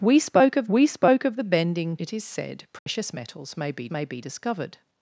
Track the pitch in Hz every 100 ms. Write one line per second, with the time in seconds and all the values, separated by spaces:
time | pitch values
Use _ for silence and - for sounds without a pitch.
0 | 202 294 - 277 269 277 220 220 294 -
1 | 269 262 269 226 208 175 170 175 165 165
2 | 165 220 - - 139 135 _ - - -
3 | 208 - 117 160 139 - 147 139 120 147
4 | 147 123 131 - 233 202 135 - _ _